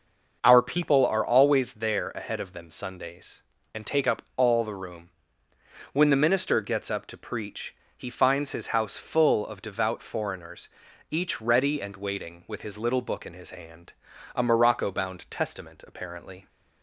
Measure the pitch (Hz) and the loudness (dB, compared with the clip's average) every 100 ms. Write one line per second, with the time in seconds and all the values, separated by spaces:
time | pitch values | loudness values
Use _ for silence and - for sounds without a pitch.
0 | _ _ _ _ 120 123 - 180 170 143 | _ _ _ _ 8 8 6 -6 2 4
1 | 107 110 - 123 143 139 123 107 110 104 | 4 2 4 6 6 4 2 -4 -2 -2
2 | 90 - - 110 95 92 85 - 95 92 | -4 -8 -6 -6 -6 -10 -10 -8 -8 -8
3 | 85 87 - - _ _ _ 113 107 143 | -12 -12 -18 -18 _ _ _ -10 -2 0
4 | 123 113 _ - 123 117 110 98 92 87 | 0 -2 _ 0 2 4 0 -6 -8 -10
5 | 85 _ _ _ _ _ _ - - 143 | -18 _ _ _ _ _ _ -20 -4 4
6 | 151 139 151 185 - 120 104 110 - 107 | 6 6 4 2 2 0 0 -4 -2 -6
7 | - 95 - 120 104 - - _ _ _ | -6 -14 -8 -6 -6 -10 -14 _ _ _
8 | 127 - 131 139 143 120 - 117 110 - | -12 2 2 2 -2 -6 -2 -2 -2 -6
9 | - 160 156 113 104 101 110 101 110 117 | -2 2 4 4 0 -8 -8 -2 -2 -2
10 | - 113 104 92 85 87 - _ - - | -6 -4 -4 -6 -10 -14 -16 _ -20 -20
11 | _ 160 180 - 113 120 143 147 101 98 | _ -4 -2 -2 2 4 4 -2 -6 -6
12 | 98 101 85 85 - 107 107 104 117 127 | -4 -4 -8 -14 -10 -8 -8 -4 0 0
13 | 117 101 90 85 87 87 82 82 87 _ | -2 -6 -6 -12 -12 -14 -14 -18 -20 _
14 | _ - - - 123 117 120 117 104 98 | _ -20 -8 -2 2 6 4 4 -2 -2
15 | 95 90 - - 160 - 82 80 - - | -4 -8 -12 -6 -4 -4 -14 -18 -20 -12
16 | 90 87 - 92 _ _ _ _ | -10 -10 -12 -16 _ _ _ _